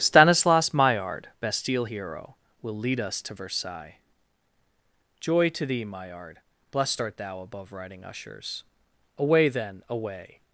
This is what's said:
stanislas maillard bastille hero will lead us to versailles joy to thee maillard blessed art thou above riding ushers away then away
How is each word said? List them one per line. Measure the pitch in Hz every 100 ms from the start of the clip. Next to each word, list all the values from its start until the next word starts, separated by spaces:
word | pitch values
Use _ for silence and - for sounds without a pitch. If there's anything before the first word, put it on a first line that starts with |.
stanislas | - 160 160 175 175 165 160
maillard | 147 135 110 95 82 - _
bastille | 113 - - 127
hero | 113 107 92 80 101 - _ _
will | 117 107
lead | 120 127
us | 101 -
to | -
versailles | 95 95 - 92 85 78 - _ _ _ _ _ _ _ _ _ _ _ _
joy | - 170 170
to | 165
thee | 143 127
maillard | 107 95 92 87 85 85 _ _ _
blessed | 139 135 -
art | 113 -
thou | 101 92
above | 92 101 95
riding | 98 92 92
ushers | 92 95 107 104 - - _ _ _ _ _ -
away | 147 160 151
then | 127 104 95 _
away | 120 107 95 - - _